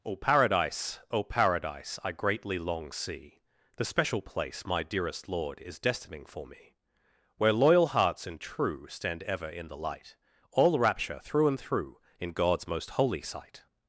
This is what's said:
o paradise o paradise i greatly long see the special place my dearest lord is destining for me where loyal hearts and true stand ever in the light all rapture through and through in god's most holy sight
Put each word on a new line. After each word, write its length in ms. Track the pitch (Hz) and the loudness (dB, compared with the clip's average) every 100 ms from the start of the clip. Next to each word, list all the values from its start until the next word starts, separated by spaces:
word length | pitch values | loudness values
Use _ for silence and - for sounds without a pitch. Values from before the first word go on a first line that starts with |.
o 120 | - | -8
paradise 840 | 95 - 143 120 95 78 - - - _ | -4 2 4 6 4 0 -4 -10 -12 _
o 120 | 110 | -2
paradise 760 | - 120 101 87 78 71 - - | 0 2 4 2 -4 -8 -12 -8
i 80 | 95 | -8
greatly 460 | 85 101 107 101 92 | -2 -2 -2 -4 -4
long 340 | 85 82 76 | -2 -4 -6
see 480 | - - 82 71 _ _ _ _ - | -10 -8 -10 -14 _ _ _ _ -8
the 80 | |
special 380 | 113 - 156 110 | -2 -2 0 -4
place 420 | - - 71 - | -4 -6 -6 -8
my 160 | 95 87 | -2 -2
dearest 480 | 80 98 85 - - | 0 -2 -2 -6 -6
lord 300 | 87 73 - | -4 -4 -8
is 180 | 90 80 | -14 -2
destining 500 | 120 120 - 78 67 | -2 -2 -10 -16 -12
for 200 | - 67 | -14 -14
me 280 | 69 - _ _ _ _ _ _ _ | -16 -20 _ _ _ _ _ _ _
where 160 | 110 | 4
loyal 360 | 110 143 175 160 | 6 8 8 6
hearts 380 | 123 90 80 95 | 4 2 2 -10
and 140 | 82 | -10
true 480 | - - 123 71 73 | -12 -4 -4 -4 -12
stand 340 | - 95 85 | -8 -6 -6
ever 260 | - 92 80 | -4 -4 -4
in 180 | 85 80 | -8 -10
the 80 | 73 | -6
light 400 | 78 71 - _ _ _ _ | -6 -6 -14 _ _ _ _
all 260 | - 160 151 | 4 4 6
rapture 420 | 113 95 - 69 | 2 2 -6 -8
through 280 | - 151 151 | -2 2 2
and 120 | 135 | 2
through 380 | - 117 69 - _ _ | -2 -4 -4 -12 _ _
in 140 | 87 | -6
god's 340 | 85 87 87 - | 0 2 2 0
most 260 | 82 - | -6 -4
holy 280 | - 135 82 | 0 0 0
sight 440 | - 78 - - _ _ | -6 -12 -14 -20 _ _